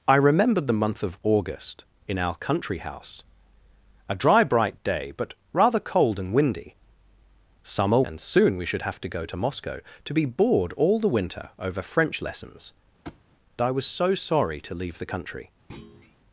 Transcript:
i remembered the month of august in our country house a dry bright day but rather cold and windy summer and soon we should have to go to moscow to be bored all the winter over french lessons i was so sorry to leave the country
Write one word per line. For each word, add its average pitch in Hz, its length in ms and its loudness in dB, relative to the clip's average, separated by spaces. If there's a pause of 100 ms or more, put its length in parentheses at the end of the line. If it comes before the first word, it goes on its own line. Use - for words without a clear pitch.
i 135 80 8
remembered 160 500 4
the 120 80 0
month 107 300 0
of 92 200 -4
august 104 600 0 (240)
in 98 100 -4
our 87 160 -2
country 135 460 -4
house - 440 -12 (840)
a 104 60 -2
dry 180 280 4
bright 117 400 0
day 73 320 -2
but - 200 -8 (180)
rather 220 260 4
cold 131 380 2
and 92 160 -4
windy 131 400 0 (880)
summer 104 400 2
and 80 160 -6
soon 175 360 4
we 87 100 -4
should 92 160 -4
have - 200 -6
to 95 60 -8
go 85 180 -6
to 85 100 -10
moscow 90 460 -6 (240)
to 143 80 -8
be 156 120 2
bored 123 460 2
all 196 260 2
the 214 160 2
winter 95 360 -2 (100)
over 92 200 -4
french - 420 -2
lessons - 500 -10 (880)
i 123 80 4
was 131 160 -2
so 185 300 0
sorry 107 460 0
to - 140 -8
leave 87 220 -6
the - 160 -6
country 82 400 -8 (800)